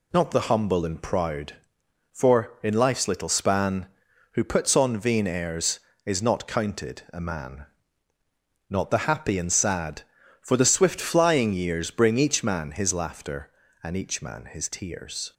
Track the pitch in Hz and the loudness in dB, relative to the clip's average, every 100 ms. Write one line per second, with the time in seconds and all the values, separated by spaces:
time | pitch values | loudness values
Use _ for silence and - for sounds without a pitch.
0 | _ 175 151 123 - 113 104 90 82 80 | _ 2 4 0 2 2 2 0 0 -6
1 | - 95 82 73 76 - _ _ _ _ | -2 0 0 -4 -10 -16 _ _ _ _
2 | _ - 131 123 104 - 107 107 131 120 | _ 2 6 6 2 -6 -2 2 2 2
3 | - 92 82 - 107 98 98 95 90 _ | -2 -2 -2 0 2 2 2 -2 -6 _
4 | _ _ _ - 110 180 - 151 131 110 | _ _ _ -4 0 0 2 4 4 0
5 | 120 113 98 87 85 82 - - _ _ | 0 2 0 -2 -4 -2 -4 -4 _ _
6 | - 95 117 107 - 123 104 92 65 64 | -4 0 0 0 -2 -2 -2 -6 -10 -12
7 | - 87 85 80 65 69 71 _ _ _ | -14 -8 -6 -6 -10 -14 -20 _ _ _
8 | _ _ _ _ _ _ _ 98 82 113 | _ _ _ _ _ _ _ -4 0 0
9 | - 151 - 92 87 - 107 92 78 76 | 0 0 0 -2 0 0 0 0 -4 -10
10 | - _ _ _ - 123 127 - 190 - | -20 _ _ _ -2 2 4 4 2 2
11 | - 170 170 156 113 92 87 82 82 - | 0 4 4 4 2 0 0 -2 -4 2
12 | 113 117 147 - 113 90 76 76 95 87 | 4 4 2 0 -2 -4 -4 -2 -2 -2
13 | 80 - - 71 - _ _ _ 82 92 | -4 -8 -10 -10 -10 _ _ _ -6 -6
14 | - - 67 55 62 78 - - 92 - | -6 -8 -10 -12 -14 -10 -10 -8 -10 -10
15 | - - - | -10 -12 -10